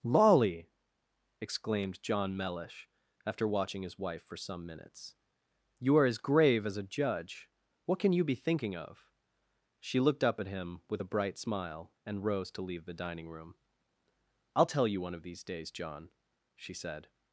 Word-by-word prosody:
"Lolly!" 115 - +6 0.7
exclaimed 100 -4 -3
John 100 -3 -1
Mellish, 90 -3 -6 0.3
after 110 - -1
watching 100 -2 -1
his 90 - -10
wife - - -6
for - - -13
some 90 -3 -8
minutes, 80 -2 -14 0.7
"you 135 +3 +5
are 150 -4 +8
as 120 -3 0
grave 140 -5 +6
as 105 -2 -3
a 100 -2 -7
judge. - - -3 0.3
What 185 +2 +1
can 200 -2 +5
you 180 0 +4
be 140 -5 +1
thinking 130 - -1
of?" 85 - -13 0.7
She 130 - 0
looked 145 +2 +3
up - - +3
at 100 - -4
him 90 -2 -8
with 105 -1 -3
a 95 - -9
bright 100 -3 -1
smile, 90 -7 -5
and 100 -2 -6
rose 100 -3 -1
to - - -8
leave 90 -3 -7
the 90 - -10
dining 85 -1 -7
room. 80 0 -14 1.0
"I'll - - +8
tell - - +2
you 100 -3 -2
one 90 -1 -6
of 85 - -14
these 85 0 -11
days, 80 -1 -8
John," - - -10 0.4
she - - -12
said. - - -9
100 Hz, 175 wpm, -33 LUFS, 90-115 Hz, 1.0 s, are